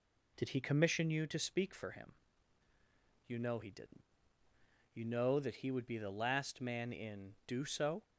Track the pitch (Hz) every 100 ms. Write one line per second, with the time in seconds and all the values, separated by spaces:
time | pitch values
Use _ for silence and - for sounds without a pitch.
0 | _ _ _ - - 135 - 147 165 -
1 | 165 156 156 156 - - 196 - 92 -
2 | - - _ _ _ _ _ _ _ _
3 | _ _ - 120 120 117 98 - - -
4 | - _ _ _ _ _ - _ _ 113
5 | 117 120 123 143 131 - 131 131 117 113
6 | 104 98 120 135 139 - 123 120 120 92
7 | 110 101 98 - - 123 147 - 151 180
8 | _